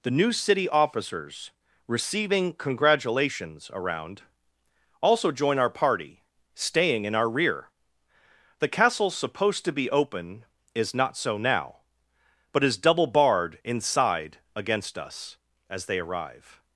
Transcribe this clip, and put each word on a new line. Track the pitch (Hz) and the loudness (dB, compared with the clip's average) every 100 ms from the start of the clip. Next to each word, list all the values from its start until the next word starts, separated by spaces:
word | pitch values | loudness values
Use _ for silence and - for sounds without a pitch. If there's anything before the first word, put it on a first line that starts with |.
The | 123 | 0
new | 131 226 | 2 2
city | 220 - 196 180 | 2 2 2 2
officers, | 151 151 113 - 85 73 - - _ _ _ - | 2 2 0 -6 -10 -10 -16 -18 _ _ _ -4
receiving | 117 - 208 208 196 180 | -4 -2 -4 0 0 0
congratulations | 156 139 123 147 147 117 123 143 - 82 78 - | -2 -6 4 4 4 2 0 -2 -4 -10 -12 -12
around, | 95 90 82 80 98 - _ _ _ _ _ _ _ | -6 -6 -6 -10 -14 -20 _ _ _ _ _ _ _
also | 180 226 180 | 2 4 0
join | 131 143 139 | 0 0 2
our | 120 | 0
party, | - 143 104 73 85 _ _ _ | 2 0 0 -4 -18 _ _ _
staying | - - 156 175 113 | -8 -2 0 2 0
in | 104 | 0
our | 110 117 | 0 0
rear. | 120 165 73 - _ _ _ _ _ _ _ _ _ | 0 -2 -2 -12 _ _ _ _ _ _ _ _ _
The | 151 | -4
castle | - 233 - 196 | 4 4 4 -2
supposed | - 131 - 202 - | -2 -8 0 0 0
to | 180 | -4
be | 143 127 | -4 0
open | 143 143 92 85 104 - _ _ | 0 0 -4 -10 -14 -20 _ _
is | 113 110 | -4 -2
not | 127 131 - | 0 -2 -2
so | 127 104 | -4 -2
now, | 123 107 69 - _ _ _ _ _ _ _ | 0 0 -2 -16 _ _ _ _ _ _ _
but | 139 | 2
is | 139 117 | 2 4
double | 160 170 | 4 4
barred | 151 147 139 95 85 - | 2 4 4 4 0 -6
inside | - 120 - 143 120 82 80 - _ | -6 -4 -2 2 2 0 -6 -16 _
against | 107 101 110 - - | -10 -2 -4 -4 -10
us, | - - - - _ _ _ | -12 -14 -16 -18 _ _ _
as | 95 | -12
they | - 92 | -6 -6
arrive. | 85 90 73 60 - - _ | -4 -6 -8 -14 -20 -20 _